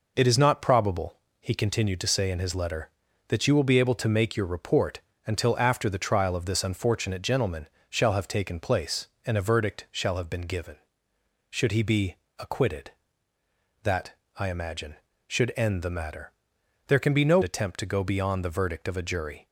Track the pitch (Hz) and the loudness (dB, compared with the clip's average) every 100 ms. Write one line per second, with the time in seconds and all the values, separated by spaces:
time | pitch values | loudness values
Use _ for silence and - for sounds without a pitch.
0 | _ - 123 120 143 - - 123 101 85 | _ 2 4 6 4 4 4 4 4 -2
1 | - _ _ _ - 113 107 117 107 92 | -8 _ _ _ -6 -2 0 0 0 0
2 | - - 95 90 92 90 85 80 - _ | -2 0 0 -2 -2 -2 -4 -4 -8 _
3 | _ _ _ 113 - 147 131 127 127 120 | _ _ _ 0 4 4 6 4 4 0
4 | 110 107 113 - 90 87 - 151 90 - | 2 2 0 -2 -4 -6 2 2 2 -6
5 | _ _ - 107 120 113 120 123 113 95 | _ _ -6 0 0 2 2 2 -2 -2
6 | - 107 95 90 87 92 95 92 120 110 | 0 2 2 0 -2 -2 -2 -2 0 0
7 | - 92 95 131 107 80 73 _ _ - | -2 -4 -2 0 0 -4 -10 _ _ 0
8 | 120 98 - 107 95 87 - 113 78 - | 2 2 -2 -4 -4 -6 0 -2 0 -8
9 | - _ - 107 98 117 107 - - - | -8 _ -2 -2 2 2 0 -6 -12 -4
10 | 107 90 85 90 85 90 80 76 _ _ | -2 -2 -4 -8 -4 -6 -6 -18 _ _
11 | _ _ _ _ _ - 123 107 104 107 | _ _ _ _ _ -2 0 0 2 2
12 | 95 - _ - - - 127 73 - _ | 0 -6 _ -18 -12 -2 -2 -2 -14 _
13 | _ _ _ _ _ _ _ _ 107 92 | _ _ _ _ _ _ _ _ -2 -2
14 | - _ _ - 98 87 82 80 76 76 | -4 _ _ -8 -6 -4 -6 -8 -12 -16
15 | _ _ _ - 123 - 110 92 87 87 | _ _ _ 0 0 0 -2 0 -4 -6
16 | 78 78 78 _ _ _ _ _ - 139 | -8 -12 -16 _ _ _ _ _ 0 2
17 | 151 143 147 180 127 - 101 - 95 98 | 4 2 4 4 2 -4 -6 -6 -4 -2
18 | 95 95 95 95 90 82 92 82 - 92 | 0 0 0 0 -2 -2 -2 -2 -6 -6
19 | 85 90 76 71 _ | -4 -6 -6 -12 _